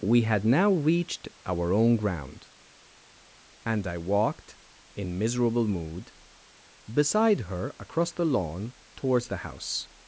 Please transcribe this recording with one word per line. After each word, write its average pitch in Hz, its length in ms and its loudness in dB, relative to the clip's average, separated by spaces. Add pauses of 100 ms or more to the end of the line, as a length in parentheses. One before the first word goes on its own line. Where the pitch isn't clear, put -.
We 117 200 4
had 107 200 0
now 151 280 4
reached 170 580 0 (160)
our 87 260 0
own 117 240 6
ground, 82 520 -4 (1160)
and 110 220 -2
I 87 140 -4
walked, 101 580 0 (380)
in 92 240 -4
miserable 117 480 0
mood, 85 440 -4 (800)
beside 180 500 2
her 95 380 -6
across - 320 -4
the 170 140 -2
lawn 101 480 -2 (220)
towards 127 340 0
the 92 120 -6
house. - 500 -8 (180)